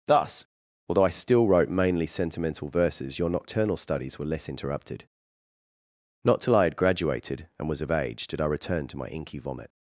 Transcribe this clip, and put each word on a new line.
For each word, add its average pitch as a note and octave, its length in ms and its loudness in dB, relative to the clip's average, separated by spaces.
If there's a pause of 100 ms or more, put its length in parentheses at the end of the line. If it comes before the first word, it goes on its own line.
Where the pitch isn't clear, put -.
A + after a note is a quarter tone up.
Thus, B2+ 380 2 (420)
although F#2+ 180 6
I F2+ 40 4
still A#2 380 4
wrote F2+ 220 6
mainly F2+ 360 2
sentimental E2 640 -4
verses D2 500 0
your E2+ 120 0
nocturnal F#2+ 480 -2
studies C2+ 420 -6
were D2 60 -4
less D2+ 240 -4
interrupted. C#2 560 -6 (1200)
Not - 180 2
till A#2+ 140 2
I G2 100 6
had D#2+ 100 -2
graduated, D#2+ 720 0 (100)
and D2 100 -6
was D2+ 140 -4
of C#2+ 80 -6
age, C2+ 380 -2
did C#2+ 120 -6
I D#2 60 0
return D2+ 420 -2
to - 100 -10
my C2 100 -8
inky D2+ 320 -10
vomit. B1 320 -10 (180)